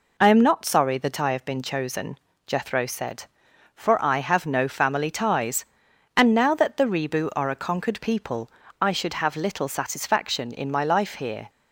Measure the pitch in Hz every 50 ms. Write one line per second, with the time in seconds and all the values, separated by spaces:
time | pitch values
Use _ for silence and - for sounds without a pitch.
0 | _ _ _ _ 196 208 214 226 233 269 - - - - - 165 139 131 131 127
1 | - 139 - - 151 139 131 127 _ - 135 131 127 - - 135 131 127 - 110
2 | 101 104 - _ _ _ _ _ _ - - 135 - - - 127 123 123 - -
3 | 127 120 113 - - _ _ _ _ _ _ _ _ _ _ - - 214 226 -
4 | - 147 131 139 135 139 180 185 - 156 135 127 131 139 - - 147 135 139 139
5 | 147 156 - - 226 220 185 139 117 117 - - - _ _ _ _ _ _ _
6 | _ _ _ - 254 233 220 226 240 277 320 311 311 - _ - 277 233 196 165
7 | 156 147 - 156 160 - - 147 139 135 135 _ - - 175 180 - - 107 -
8 | - - 226 214 _ - 127 117 113 _ _ _ _ - - _ 190 196 185 -
9 | - 175 - - 160 151 - 156 160 202 - - 147 139 - - 131 - - 131
10 | - - - - - - - - 123 120 - - 139 139 139 143 147 151 165 196
11 | 208 - - - 143 117 107 107 110 107 _ _ _ _